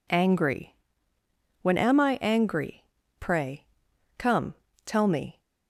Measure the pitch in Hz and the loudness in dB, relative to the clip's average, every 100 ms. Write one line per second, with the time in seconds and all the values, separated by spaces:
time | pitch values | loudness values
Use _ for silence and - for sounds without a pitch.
0 | _ 175 185 180 151 - - _ _ _ | _ 0 2 2 0 -4 -10 _ _ _
1 | _ _ _ _ _ _ 180 180 226 277 | _ _ _ _ _ _ 0 2 4 4
2 | 277 262 214 226 214 160 139 - _ _ | 2 0 0 0 0 -2 -6 -12 _ _
3 | _ _ - 170 135 139 _ _ _ _ | _ _ -4 -2 -2 -10 _ _ _ _
4 | _ - 247 202 135 - _ _ - 214 | _ -4 0 0 -2 -12 _ _ -4 0
5 | 208 151 127 - _ _ | 2 0 -4 -16 _ _